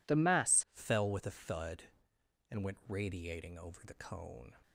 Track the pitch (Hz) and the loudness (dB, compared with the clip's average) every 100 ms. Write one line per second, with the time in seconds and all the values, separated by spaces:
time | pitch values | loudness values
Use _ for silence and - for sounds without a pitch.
0 | - 151 165 180 120 - - - - 110 | 4 4 6 4 6 6 4 -14 2 2
1 | 104 98 101 - - 82 82 82 - _ | 4 0 -4 -10 -6 -4 -4 -8 -14 _
2 | _ _ _ _ _ 110 98 98 - 101 | _ _ _ _ _ -6 -6 -6 -6 -4
3 | 101 92 85 85 85 87 87 90 - - | -2 -4 -6 -6 -8 -12 -12 -14 -16 -14
4 | - 87 85 - - - _ | -10 -8 -8 -12 -16 -20 _